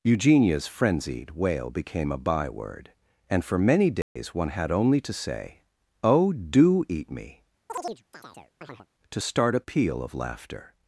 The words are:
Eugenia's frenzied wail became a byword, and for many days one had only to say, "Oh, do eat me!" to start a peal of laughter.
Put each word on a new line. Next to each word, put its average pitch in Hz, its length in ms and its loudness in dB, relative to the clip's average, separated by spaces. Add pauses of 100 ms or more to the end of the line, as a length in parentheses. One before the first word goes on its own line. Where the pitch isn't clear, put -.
Eugenia's 113 600 4
frenzied 71 640 -2
wail 80 380 -2
became 73 420 -4
a 69 60 -4
byword, 65 720 -6 (400)
and 92 160 0
for 92 140 -2
many 151 320 4
days - 420 -8
one 85 160 -2
had 78 220 -4
only 123 280 2
to 113 140 -8
say, 53 480 -10 (420)
"Oh, 170 300 4
do 143 560 4
eat 78 220 -6
me!" 57 320 -14 (1700)
to - 100 -6
start 120 380 0
a 127 60 0
peal 71 420 -2
of 60 120 -10
laughter. 60 580 -10 (140)